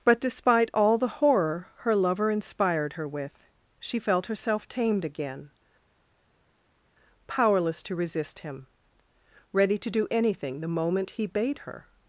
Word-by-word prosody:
But 235 -1 +6
despite 240 -2 +3
all 215 +1 +5
the 250 +2 -3
horror 180 - +3
her 225 -3 +1
lover 200 +3 +2
inspired 180 -8 -1
her 160 -2 -6
with 145 0 -8 0.4
she 235 - -3
felt 185 -4 0
herself 215 -1 -2
tamed 220 -7 0
again, 145 -2 -7 1.8
powerless 190 -9 +2
to 185 - -6
resist 165 -3 -4
him, 135 -4 -12 0.9
ready 195 +1 +4
to 230 - -6
do 220 -1 0
anything 200 - 0
the 160 - -6
moment 170 +3 -1
he 220 -2 -3
bade 220 +9 -2
her! - - -14
195 Hz, 140 wpm, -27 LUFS, 165-225 Hz, 1.8 s, But